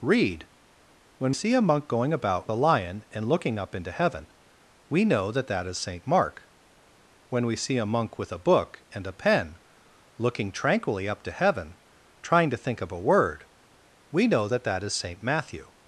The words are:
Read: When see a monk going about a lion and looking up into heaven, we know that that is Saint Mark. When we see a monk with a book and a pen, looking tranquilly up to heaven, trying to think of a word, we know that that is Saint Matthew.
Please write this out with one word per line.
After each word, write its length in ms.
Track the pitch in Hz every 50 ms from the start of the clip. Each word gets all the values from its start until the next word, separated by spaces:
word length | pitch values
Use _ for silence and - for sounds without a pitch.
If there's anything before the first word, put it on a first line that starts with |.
Read: 460 | - 131 208 247 175 101 85 76 - - _ _ _ _ _ _ _ _ _ _ _ _ _ _
When 120 | 135 131
see 200 | - - - 214
a 80 | 247 262
monk 280 | 220 170 147 147 143 -
going 240 | - 117 120 147
about 360 | 165 139 123 104 92 90 - -
a 60 | 110
lion 520 | 113 139 160 160 120 92 85 92 107 - _
and 180 | - 110 110 117
looking 300 | 151 175 - 156 110 104
up 160 | 95 - -
into 160 | 98 85 92
heaven, 420 | 87 - - 156 - 80 73 _ _ _ _ _ _ _ _ _ _ _ _ _
we 160 | 139 175 226
know 280 | 214 147 107 95 104
that 160 | 110 135 - -
that 180 | 101 90 87
is 120 | 92 90 -
Saint 280 | - 101 90 85 _
Mark. 420 | 127 165 185 110 76 - - - _ _ _ _ _ _ _ _ _ _ _ _ _ _ _ _ _
When 140 | 131 120 120
we 120 | 117 110
see 220 | - - - 135 123
a 80 | 110
monk 320 | 104 113 117 113 107 - -
with 140 | 101 -
a 60 | - 87
book 460 | - 175 180 127 82 - - - _ _
and 140 | - 107 92
a 60 | 95
pen, 460 | - - - 202 214 135 90 78 82 - _ _ _ _ _ - - - _ _ _
looking 360 | - 113 123 - - 110 98
tranquilly 560 | - - - 139 185 226 - - 110 95 95 101
up 160 | 104 - -
to 80 | 92
heaven, 440 | - - 175 202 170 98 80 78 85 - _ _ _ _ _ - _ _
trying 300 | - - 165 175 170 151
to 60 | - -
think 240 | - 131 117 -
of 100 | 98 85
a 80 | 92 87
word, 460 | 92 131 185 202 123 85 76 - - _ _ _ _ _ _ _ _ _ _ _ _ _
we 160 | - 170 240 240
know 200 | 175 117 104 104
that 160 | 123 123 -
that 200 | 113 95 92 101
is 100 | 101 -
Saint 300 | - - 90 87 92 104
Matthew. 500 | 120 147 160 143 - - 80 - - _ _ _